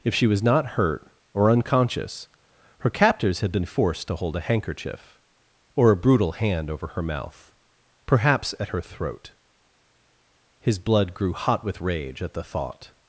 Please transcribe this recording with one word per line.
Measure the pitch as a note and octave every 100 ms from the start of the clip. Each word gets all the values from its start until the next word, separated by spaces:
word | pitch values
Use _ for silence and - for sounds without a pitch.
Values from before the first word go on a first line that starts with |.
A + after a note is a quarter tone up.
If | A#2
she | - A#2
was | G2+
not | A#2 C#3+ C#3 -
hurt | F2+ D2 - _ _
or | G2+ G#2
unconscious, | A#2+ A#2 C3 A#2+ - - - - _ _ _ _ _
her | B2+
captors | - G#3+ - G2+ F2+
had | G2+
been | F2
forced | F2 - F#2+ D#2+ -
to |
hold | E2+ F2
a | E2+
handkerchief | E2 A#2 - D2+ - - - _ _ _ _ _ _
or | - A#2
a | F#2+
brutal | A#2 B2+ F2+
hand | - A2 E2+ D#2
over | D#2 D#2
her | -
mouth, | E2 D2 - - - _ _ _ _ _ -
perhaps | B2+ C3+ C3+ - -
at | G2+
her | F2+
throat! | - - D#2 A#1 - _ _ _ _ _ _ _ _ _ _ _ _ _
His | - G2
blood | A2+ G#2+ F#2
grew | - F#2+
hot | F2 - A#2
with | G#2 -
rage | F2+ E2+ C2+ C2
at | F2
the | E2+
thought. | - E2+ C2 - - _